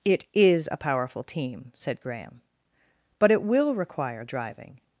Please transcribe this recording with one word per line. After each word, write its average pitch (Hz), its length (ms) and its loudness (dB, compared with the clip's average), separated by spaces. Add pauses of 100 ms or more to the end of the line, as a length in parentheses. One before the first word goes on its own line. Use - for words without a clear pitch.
It 190 280 2
is 180 380 6
a - 60 -8
powerful 131 460 -4
team," 123 520 -10
said - 240 -8
Graham," 120 420 -14 (760)
but 208 120 6
it 214 120 4
will 262 320 2
require 131 500 -6
driving. 123 560 -10 (200)